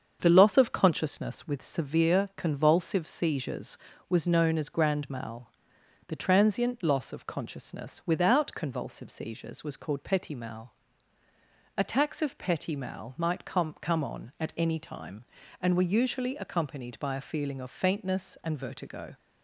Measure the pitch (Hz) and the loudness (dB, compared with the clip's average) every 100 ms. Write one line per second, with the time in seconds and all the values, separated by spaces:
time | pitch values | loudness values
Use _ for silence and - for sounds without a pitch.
0 | _ _ 175 175 208 - 247 - 180 151 | _ _ 8 10 10 8 4 4 4 4
1 | 151 - 120 - - 143 - - 143 160 | -4 -4 -6 -8 -6 -6 -4 -6 0 2
2 | 165 185 202 - 165 139 151 170 - 190 | 4 2 0 -4 -2 4 6 6 2 -4
3 | 156 - 165 139 131 113 104 - - - | -4 -4 -2 0 -4 -6 -8 -12 -16 -20
4 | _ 175 175 170 165 160 143 - 156 147 | _ 0 4 4 4 2 0 2 2 0
5 | 135 131 123 117 123 _ _ _ _ _ | -4 -6 -6 -8 -14 _ _ _ _ _
6 | - 160 - 185 214 202 240 247 160 135 | -10 -6 4 6 6 2 -2 0 0 0
7 | - 143 - - 120 123 - - - - | -2 -12 -6 -6 -6 -10 -10 -10 -10 -8
8 | - 156 175 262 285 - 143 123 127 - | -2 2 4 4 2 -4 -4 -4 -6 -10
9 | - - - 110 - - 151 - - 139 | -14 -10 -8 -8 -10 -8 -8 -6 -4 -4
10 | - 185 - 131 117 110 113 _ _ _ | 0 -2 0 -8 -8 -10 -14 _ _ _
11 | _ _ _ _ _ _ _ - 196 240 | _ _ _ _ _ _ _ -4 0 2
12 | 294 - 294 - - 170 - 143 127 104 | 0 0 -4 -2 -2 -2 -2 -4 -6 -8
13 | 110 131 170 - - 190 160 - - 165 | -12 -2 -2 -2 0 0 0 -4 0 0
14 | 127 120 117 _ 160 - 165 160 - 127 | 0 -6 -10 _ -6 0 -2 -2 -6 -10
15 | 82 104 - - - - 185 175 180 208 | -10 -12 -16 -20 -20 -4 0 2 2 2
16 | 247 - 247 262 196 180 151 139 123 123 | 0 -2 -4 -6 -4 -2 -2 -6 -10 -6
17 | 143 135 - 156 143 135 127 - 185 196 | -4 -4 -4 -4 -4 -6 -10 -2 0 0
18 | 185 185 - - 165 147 123 110 - 92 | -2 -4 -4 -8 -6 -4 -6 -8 -10 -10
19 | 82 - _ _ | -10 -14 _ _